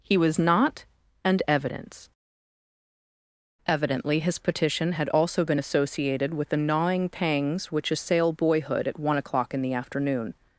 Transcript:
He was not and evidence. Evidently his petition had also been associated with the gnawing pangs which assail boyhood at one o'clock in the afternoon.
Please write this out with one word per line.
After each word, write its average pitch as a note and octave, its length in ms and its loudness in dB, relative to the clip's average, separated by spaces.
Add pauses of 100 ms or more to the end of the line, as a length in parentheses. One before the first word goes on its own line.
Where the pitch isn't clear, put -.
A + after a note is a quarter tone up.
He - 160 2
was E3 200 4
not E3+ 480 2 (380)
and F#3+ 240 2
evidence. - 600 -2 (1600)
Evidently D3+ 520 0
his E3 200 -2
petition E3 540 -2
had D3+ 180 -2
also E3 380 2
been D3+ 140 0
associated C#3+ 760 -2
with D3 140 -4
the D#3 80 0
gnawing E3 520 0
pangs D#3 640 -2
which D3+ 200 -4
assail E3 420 2
boyhood D#3+ 540 0
at - 120 -6
one D3 180 0
o'clock C3+ 380 -2
in C3+ 80 -2
the C3 100 -2
afternoon. B2+ 640 -4 (240)